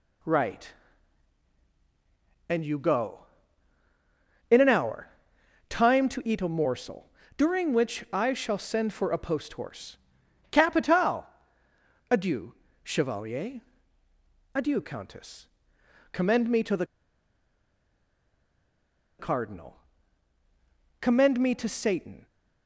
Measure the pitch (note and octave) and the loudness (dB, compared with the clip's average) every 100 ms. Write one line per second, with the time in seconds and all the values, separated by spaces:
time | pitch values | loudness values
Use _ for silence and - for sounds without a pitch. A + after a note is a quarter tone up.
0 | _ _ - D#3 A2+ - - - _ _ | _ _ 0 0 0 -6 -20 -20 _ _
1 | _ _ _ _ _ _ _ _ _ _ | _ _ _ _ _ _ _ _ _ _
2 | _ _ _ _ - E3+ D3 D3 E3 C3+ | _ _ _ _ -4 -4 -2 0 2 2
3 | G#2 - - _ _ _ _ _ _ _ | 0 -8 -20 _ _ _ _ _ _ _
4 | _ _ _ _ _ A#3+ C4+ G3+ A#2 - | _ _ _ _ _ 6 6 4 0 -8
5 | - _ _ _ _ _ _ - A#3 C4 | -16 _ _ _ _ _ _ 2 4 4
6 | C4+ C4 A3+ A3 F3+ E3 C#3 B2 - - | 2 -2 -2 -2 -2 0 0 -2 -8 -16
7 | - _ - - D#4 F#4 E4+ A#3 A#3 - | -18 _ -20 -2 0 0 0 2 0 -4
8 | - F#3 A#3+ C4 - G3+ - A3 A3 - | -6 -2 -2 -2 -4 -4 -2 -2 -2 -2
9 | F#3+ E3+ - D3+ - - G2+ - - - | -2 -2 -2 -4 -4 -12 -12 -12 -18 -20
10 | _ _ _ _ _ C#4+ E4 E4 C4+ F4 | _ _ _ _ _ 2 4 2 4 4
11 | A#3+ A2+ - _ _ _ _ _ _ _ | 4 -2 -8 _ _ _ _ _ _ _
12 | _ A3+ F#3 B2 F#2 - _ _ - - | _ 0 0 -4 -6 -20 _ _ -4 -2
13 | C3+ G#2 A2 B2 G#3 C4 _ _ _ _ | -2 -4 -6 -6 -6 -10 _ _ _ _
14 | _ _ _ _ _ C4+ C4+ C4 - B2 | _ _ _ _ _ -4 0 -2 -4 -10
15 | G2 - - - - _ _ _ _ - | -10 -16 -18 -20 -20 _ _ _ _ -20
16 | _ - F3+ A#3+ A#3 A#3 A3 F#3+ F3 _ | _ -2 2 2 2 0 0 -2 -2 _
17 | _ _ _ _ _ _ _ _ _ _ | _ _ _ _ _ _ _ _ _ _
18 | _ _ _ _ _ _ _ _ _ _ | _ _ _ _ _ _ _ _ _ _
19 | _ _ - C3+ G#2+ F#2+ C2 - _ _ | _ _ -4 -2 -2 -10 -16 -20 _ _
20 | _ _ _ _ _ _ _ _ _ _ | _ _ _ _ _ _ _ _ _ _
21 | B3 A#3+ C#4 B3 B3+ B3 G#3+ - A3 F#3 | 2 4 4 4 0 0 -4 -2 -2 -2
22 | - G2 - _ _ _ | -6 -20 -20 _ _ _